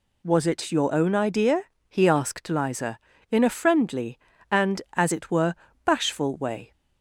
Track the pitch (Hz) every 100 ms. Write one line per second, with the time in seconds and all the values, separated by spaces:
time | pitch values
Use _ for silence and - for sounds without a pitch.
0 | _ _ 170 170 160 - - 160 143 151
1 | 170 202 208 214 220 330 403 _ _ -
2 | 185 151 131 - - 156 139 123 120 113
3 | _ _ _ 226 247 - 330 330 233 131
4 | 117 - _ _ _ 196 196 196 - -
5 | 175 165 - 170 165 170 _ _ - 302
6 | - - 139 - 131 113 113 _ _ _